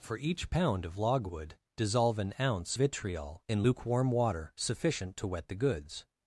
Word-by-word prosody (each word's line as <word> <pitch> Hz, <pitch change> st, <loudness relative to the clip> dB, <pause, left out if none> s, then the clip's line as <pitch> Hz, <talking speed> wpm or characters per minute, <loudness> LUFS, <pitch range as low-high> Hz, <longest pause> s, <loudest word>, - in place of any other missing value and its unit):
For 115 Hz, -2 st, -5 dB
each 165 Hz, +8 st, -2 dB
pound 155 Hz, -, +2 dB
of 85 Hz, +1 st, -9 dB
logwood, 95 Hz, -, -1 dB, 0.2 s
dissolve 115 Hz, +1 st, +3 dB
an 100 Hz, -2 st, -2 dB
ounce 110 Hz, -11 st, +1 dB
vitriol 90 Hz, -, -1 dB
in 105 Hz, -2 st, +1 dB
lukewarm 125 Hz, +1 st, +3 dB
water 110 Hz, -11 st, +1 dB
sufficient 95 Hz, 0 st, -1 dB
to 105 Hz, -, -3 dB
wet 90 Hz, -3 st, -6 dB
the 100 Hz, -, -7 dB
goods. 80 Hz, -, -2 dB
105 Hz, 165 wpm, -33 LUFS, 90-125 Hz, 0.2 s, dissolve